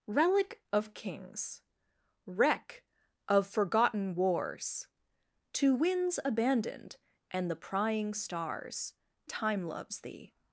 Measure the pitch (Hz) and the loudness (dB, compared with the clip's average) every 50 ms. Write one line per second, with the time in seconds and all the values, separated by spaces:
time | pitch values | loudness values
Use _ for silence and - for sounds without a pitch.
0 | _ - 208 269 320 359 381 403 381 381 - _ _ _ - 208 214 214 _ - | _ 0 2 4 4 6 6 4 2 0 -6 _ _ _ 0 0 0 -2 _ -10
1 | - 214 156 - - - - - - - - - _ _ _ _ _ _ _ _ | -8 -8 -8 -8 -12 -10 -10 -8 -8 -8 -12 -16 _ _ _ _ _ _ _ _
2 | _ _ _ _ _ - 180 185 247 285 226 - - - - - _ _ _ _ | _ _ _ _ _ -10 2 4 4 4 4 0 -4 -18 -20 -20 _ _ _ _
3 | _ _ _ _ _ - 202 202 190 - - 220 202 175 - 220 240 - - 208 | _ _ _ _ _ 4 4 4 4 4 0 0 2 4 4 4 4 4 2 -2
4 | 196 196 175 170 185 190 175 156 - 76 71 - - - - - - _ _ _ | -4 -2 0 2 2 2 2 0 -2 -4 -6 -8 -8 -8 -8 -10 -12 _ _ _
5 | _ _ _ _ _ _ _ _ _ _ - - 285 269 262 240 311 359 370 359 | _ _ _ _ _ _ _ _ _ _ -2 2 4 4 4 4 4 2 2 2
6 | 359 359 349 - - 277 220 220 226 262 277 240 - - - - - - - _ | 0 0 0 -2 -2 0 0 2 2 2 2 2 0 -2 -6 -8 -12 -16 -18 _
7 | _ _ _ _ _ _ - 185 185 170 165 165 - - 190 196 214 220 220 220 | _ _ _ _ _ _ -4 -2 0 0 -2 -4 -6 -4 -2 0 0 2 0 -2
8 | 214 208 208 - - - 180 170 165 156 - - - - - - - - _ _ | -2 -4 -4 -6 -6 -4 -4 -4 -4 -4 -4 -6 -8 -10 -8 -8 -10 -10 _ _
9 | _ _ _ _ _ - - - 226 214 214 190 175 165 - - - _ - - | _ _ _ _ _ -12 -8 -4 -2 -2 0 -2 -2 -4 -6 -8 -8 _ -12 -12
10 | - 131 - - - - _ _ _ _ | -10 -12 -12 -12 -16 -18 _ _ _ _